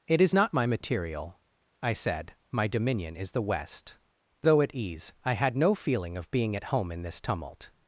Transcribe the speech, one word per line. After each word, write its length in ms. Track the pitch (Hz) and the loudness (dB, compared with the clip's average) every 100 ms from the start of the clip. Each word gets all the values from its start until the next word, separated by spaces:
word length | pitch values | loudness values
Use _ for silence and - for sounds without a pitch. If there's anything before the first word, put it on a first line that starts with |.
| - | 2
"It 140 | 165 | 4
is 140 | 180 | 6
not 200 | 190 220 | 6 4
my 140 | 135 120 | 2 2
material," 720 | 113 - 113 82 76 80 - _ _ _ _ | 0 0 -2 -2 -6 -8 -12 _ _ _ _
I 100 | 123 | -2
said. 400 | 110 113 80 80 - _ | 0 0 -2 -6 -18 _
"My 160 | 120 107 | -2 0
dominion 500 | 117 120 117 80 82 | 0 0 -2 -4 -8
is 160 | 95 | -4
the 80 | 127 | -4
West." 540 | 101 87 76 - - - _ _ _ _ | -2 -2 -4 -10 -12 -20 _ _ _ _
Though 180 | 156 151 | 4 4
at 120 | 143 | 4
ease, 400 | 135 101 80 - _ | -2 -6 -6 -10 _
I 80 | 127 | -4
had 240 | 107 135 120 | 0 0 2
no 180 | 170 | 2
feeling 420 | 208 - 117 87 87 | 2 0 -2 -2 -8
of 140 | 82 | -2
being 240 | 127 110 | 0 0
at 100 | 101 | -2
home 260 | - 131 87 | -2 -2 -2
in 120 | 85 | -4
this 180 | 87 - | -6 -6
tumult. 500 | - 92 71 - - _ | -4 -4 -6 -14 -20 _